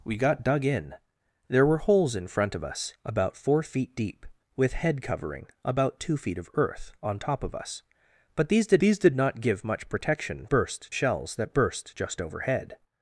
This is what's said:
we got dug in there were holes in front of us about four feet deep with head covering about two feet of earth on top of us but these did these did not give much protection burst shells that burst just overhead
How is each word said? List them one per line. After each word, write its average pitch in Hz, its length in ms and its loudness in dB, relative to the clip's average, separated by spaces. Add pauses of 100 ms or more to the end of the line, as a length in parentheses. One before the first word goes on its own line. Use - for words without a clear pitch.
we 113 140 -4
got 131 260 0
dug 139 220 2
in 90 300 -2 (520)
there 131 180 6
were 156 140 4
holes 180 360 4
in 90 120 -6
front 101 280 0
of 80 80 -4
us - 300 -8 (120)
about 101 300 0
four 147 260 2
feet - 340 -4
deep - 300 -4 (300)
with 131 180 2
head 156 280 0
covering 78 460 -6 (160)
about 131 360 0
two 156 180 -2
feet 90 200 -4
of 87 180 -10
earth - 360 -2 (120)
on 101 160 -4
top - 240 -4
of 92 100 -6
us - 300 -12 (520)
but 156 140 0
these 214 180 4
did 175 160 6
these 202 200 4
did 160 180 4
not 131 260 0
give 110 220 0
much 110 260 -6
protection - 600 -4
burst - 440 -2
shells - 460 -2
that - 180 -4
burst - 440 -2
just - 260 -6
overhead 92 560 -6 (240)